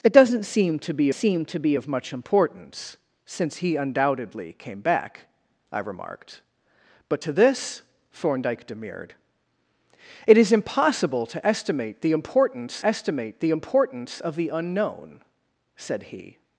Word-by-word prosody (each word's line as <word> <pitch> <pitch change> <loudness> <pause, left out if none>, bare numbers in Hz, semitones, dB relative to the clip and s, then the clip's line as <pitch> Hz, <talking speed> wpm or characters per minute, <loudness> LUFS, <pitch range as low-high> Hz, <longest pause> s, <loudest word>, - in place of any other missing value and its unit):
"It 230 - +5
doesn't 245 -5 +8
seem 185 -7 0
to 165 - -6
be 145 -1 +2
seem 170 - 0
to 170 - -6
be 150 -1 +2
of 140 - -2
much 130 -3 -4
importance, 160 +7 -2 0.3
since 165 -6 -5
he 175 -3 -1
undoubtedly 135 - -2
came 100 - -14
back," - - -2 0.4
I - - -5
remarked; - - -11 0.7
but 150 -1 -2
to 150 0 -5
this 250 - +3 0.3
Thorndyke - - -3
demurred. - - -12 1.1
"It 220 - +10
is 230 0 +6
impossible 210 - +2
to 115 - -10
estimate 210 - -1
the 160 - +1
importance 250 - 0
estimate 215 - -2
the 160 -1 0
importance 250 - -1
of 165 -2 -6
the 170 -1 -2
unknown," 175 +6 -4 0.6
said - - -7
he. - - -17
170 Hz, 135 wpm, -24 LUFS, 145-230 Hz, 1.1 s, It